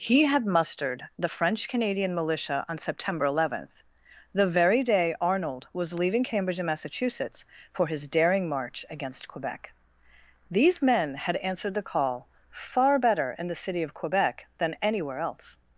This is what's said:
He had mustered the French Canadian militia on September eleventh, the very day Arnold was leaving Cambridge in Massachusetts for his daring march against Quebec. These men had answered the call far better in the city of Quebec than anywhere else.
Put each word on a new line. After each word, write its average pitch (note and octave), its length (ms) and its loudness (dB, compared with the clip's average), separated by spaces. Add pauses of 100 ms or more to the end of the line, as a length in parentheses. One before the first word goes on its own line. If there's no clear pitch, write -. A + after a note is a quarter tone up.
He C4+ 200 6
had C#4 240 2
mustered D#3 600 0 (120)
the E3+ 100 0
French - 400 0
Canadian G3 480 0
militia D#3 540 -2
on E3 80 -6
September D#3+ 480 -4
eleventh, C#3 580 -2 (480)
the G3 160 2
very F3+ 340 4
day F#3+ 380 2
Arnold F3 540 -2
was F3 200 -4
leaving F3+ 300 2
Cambridge F#3 380 -2
in E3+ 60 -2
Massachusetts D#3 760 -4 (300)
for F3+ 120 0
his D3 220 -2
daring E3+ 400 2
march C3+ 420 -6
against C#3+ 380 -8
Quebec. - 460 -10 (760)
These C#4+ 320 4
men G3 340 2
had - 200 -2
answered F#3+ 380 -4
the G3 160 -4
call B2+ 400 0 (200)
far C4+ 480 2
better G3 400 2
in F3 100 -6
the F3 120 -2
city F3 240 -2
of D3 100 -6
Quebec E3+ 540 0 (100)
than E3 240 -2
anywhere E3+ 380 -2
else. - 380 -6 (220)